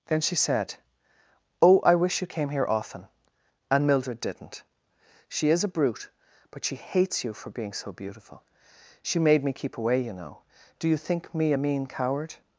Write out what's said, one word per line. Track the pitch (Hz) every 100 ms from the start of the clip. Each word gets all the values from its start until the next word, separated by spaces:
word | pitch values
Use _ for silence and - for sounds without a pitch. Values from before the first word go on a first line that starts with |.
| -
Then | 156
she | -
said: | 175 - 120 95 - _ _ _ _ _ _ _ _
"Oh, | 180 190
I | -
wish | 175 180 -
you | 180
came | - 143
here | 143
often | - 110 - 95 98 _ _ _ _ _ _
and | 139 143
Mildred | 139 127 120
didn't. | 107 - - - _ _ _ _ _ _ _
She | - 151
is | 170
a | 202
brute, | 165 135 110 - _ _ _ _
but | -
she | -
hates | 131 - 190 185 -
you | 117
for | 107 -
being | 123 104
so | 101 -
beautiful. | 92 98 107 - - _ _ _ - - -
She | - 175
made | 160 151
me | 135
keep | 131 135 -
away, | 113 131
you | 120
know. | 92 80 - _ _ - _
Do | 165
you | 156
think | - 170 -
me | 160 156
a | 139
mean | 143 139 135
coward?" | - 127 139 160 - _